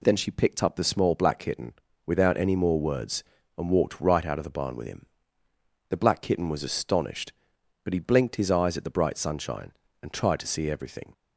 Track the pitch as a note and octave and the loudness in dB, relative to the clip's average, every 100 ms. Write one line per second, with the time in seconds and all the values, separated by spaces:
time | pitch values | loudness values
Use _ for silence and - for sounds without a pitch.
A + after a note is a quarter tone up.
0 | A#2+ G#2 - - A2+ - F#2 - E2 - | 4 2 -2 0 -2 0 -2 0 -4 2
1 | F2+ E2 F2 - - - A#1 - _ _ | 2 4 0 0 -6 -6 -10 -14 _ _
2 | - E2+ F#2 - F#2 F#2 F2 D#2+ D2+ C2+ | -2 2 4 4 0 2 2 2 0 -2
3 | A1 - _ _ _ - F2 F#2 - - | -6 -8 _ _ _ -8 2 4 2 0
4 | F2 E2+ D#2+ D2 D2+ D2 C2+ A#1+ A1+ G1+ | 2 4 2 -6 -6 -6 -6 -6 -10 -12
5 | - _ _ _ _ _ _ _ _ F2+ | -18 _ _ _ _ _ _ _ _ 2
6 | A2+ F2+ - G#2 E2+ D2+ C#2 - - F2+ | 4 2 -2 -2 0 -4 -4 -8 0 0
7 | C2 - - _ _ _ _ _ - F2+ | 0 -8 -12 _ _ _ _ _ -4 -4
8 | E2+ B2 B2 - F#2+ F2+ F2 E2+ - F2 | 4 4 4 -2 2 2 2 -2 -4 0
9 | D#2+ - D#2 D2+ - G#1+ G1+ _ _ _ | 0 0 -6 -6 -6 -8 -10 _ _ _
10 | - - G2+ D#2 - - D#2 D2+ B1+ - | -12 0 0 0 -4 -4 -4 -4 -8 -12
11 | - - _ | -16 -20 _